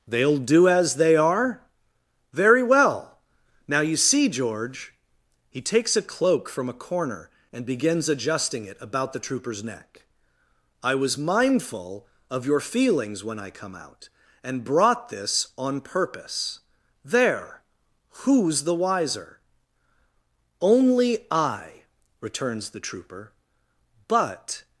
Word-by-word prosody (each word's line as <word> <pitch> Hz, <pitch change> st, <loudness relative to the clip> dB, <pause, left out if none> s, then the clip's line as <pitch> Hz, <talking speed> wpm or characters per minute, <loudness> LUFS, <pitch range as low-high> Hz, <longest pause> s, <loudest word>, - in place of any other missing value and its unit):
"They'll 130 Hz, +6 st, +2 dB
do 160 Hz, +8 st, +6 dB
as 180 Hz, -5 st, +4 dB
they 160 Hz, +2 st, +5 dB
are? 180 Hz, +11 st, +2 dB, 0.7 s
Very 235 Hz, +4 st, +6 dB
well! 270 Hz, +3 st, +3 dB, 0.5 s
Now, 145 Hz, +1 st, +2 dB
you 155 Hz, +1 st, -1 dB
see, 280 Hz, -, +6 dB
George" 120 Hz, -, -6 dB, 0.6 s
he 130 Hz, -, -11 dB
takes 230 Hz, -, +1 dB
a -, -, +3 dB
cloak 185 Hz, -1 st, -1 dB
from 130 Hz, -2 st, -6 dB
a 125 Hz, -, -12 dB
corner 180 Hz, -1 st, -6 dB, 0.2 s
and 120 Hz, +1 st, -11 dB
begins 155 Hz, +5 st, -1 dB
adjusting 155 Hz, -3 st, -1 dB
it 95 Hz, 0 st, -16 dB
about 130 Hz, +4 st, -5 dB
the -, -, -8 dB
trooper's 120 Hz, -5 st, -8 dB
neck 110 Hz, -7 st, -15 dB, 0.8 s
"I 130 Hz, -, 0 dB
was 135 Hz, -1 st, -1 dB
mindful 175 Hz, -, -1 dB, 0.2 s
of 130 Hz, +1 st, -6 dB
your 145 Hz, 0 st, +2 dB
feelings 125 Hz, -, -1 dB
when 110 Hz, 0 st, -8 dB
I 100 Hz, -2 st, -12 dB
come 100 Hz, -3 st, -16 dB
out, 75 Hz, -5 st, -20 dB, 0.3 s
and 130 Hz, -2 st, -7 dB
brought 240 Hz, -, +3 dB
this 100 Hz, +1 st, -1 dB
on 135 Hz, +1 st, -5 dB
purpose. 345 Hz, -, -5 dB, 0.4 s
There! 245 Hz, +1 st, +1 dB, 0.6 s
Who's 185 Hz, -, +3 dB
the 170 Hz, +2 st, 0 dB
wiser?" 175 Hz, -4 st, -2 dB, 1.2 s
"Only 245 Hz, +2 st, +4 dB
I," 160 Hz, -2 st, -3 dB, 0.4 s
returns 115 Hz, -6 st, -7 dB
the -, -, -14 dB
trooper, -, -, -12 dB, 0.7 s
"but -, -, -2 dB
150 Hz, 125 wpm, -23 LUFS, -, 1.2 s, do